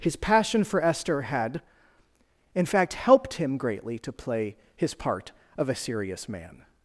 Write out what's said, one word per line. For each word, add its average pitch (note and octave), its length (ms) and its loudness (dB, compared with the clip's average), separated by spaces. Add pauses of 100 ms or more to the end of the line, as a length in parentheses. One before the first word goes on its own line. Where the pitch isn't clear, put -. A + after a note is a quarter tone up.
His E3 140 0
passion G#3+ 480 2
for F#3 200 0
Esther D#3+ 380 0
had, C3 400 -2 (920)
in F3+ 100 2
fact, F#3 280 2
helped - 420 6
him C3+ 240 -2
greatly A2+ 400 -4
to - 120 -12
play A2+ 460 -4 (180)
his - 200 -2
part - 380 -4 (260)
of C#3 100 0
a B2+ 60 -2
serious G2+ 520 -6
man. E2+ 380 -12 (200)